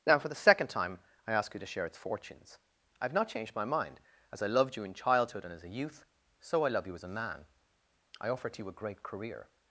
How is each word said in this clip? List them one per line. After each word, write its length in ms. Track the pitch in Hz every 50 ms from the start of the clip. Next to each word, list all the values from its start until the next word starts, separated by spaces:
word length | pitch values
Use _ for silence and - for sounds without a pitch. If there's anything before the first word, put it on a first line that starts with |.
| _
Now 100 | - 156
for 120 | 143 - 156
the 60 | 147
second 320 | - - 214 196 - 151
time 300 | - - 110 90 87 92 87 _ _ _ _ _
I 60 | - 110
ask 200 | 107 104 - -
you 60 | 104
to 60 | 95
share 200 | - - 101 87
its 120 | 82 -
fortunes. 600 | - - - 110 101 - - 71 - - - - - _ _ _ _ _ _ _ _
I 60 | 123
have 80 | 127 147
not 140 | 196 226
changed 280 | 220 - 110 110 107 -
my 100 | 110 104
mind. 340 | 120 147 160 104 73 - - _ _ _ _ _ _ -
As 80 | 95
I 60 | 104
loved 280 | 101 110 131 135 131 127
you 80 | 113 104
in 100 | 95 95
childhood 500 | - - 131 127 123 120 113 - 101 90
and 100 | 87 85
as 100 | 82 85
a 60 | 87
youth, 360 | 101 123 143 151 - - - _ _ _ _ _ _ _
so 240 | - - - 165 156
I 60 | 135
love 180 | 117 101 87
you 80 | 95 87
as 80 | 85 87
a 140 | 90 95
man. 280 | 110 113 107 76 69 76 _ _ _ _ _ _ _ _ _ _ _ _ _ - -
I 100 | - 110
offer 200 | 127 127 - 117
to 140 | - - 107
you 60 | 95
a 100 | 87 -
great 240 | 107 104 101 - -
career. 480 | - - 98 107 117 85 55 - _ _ _ _ _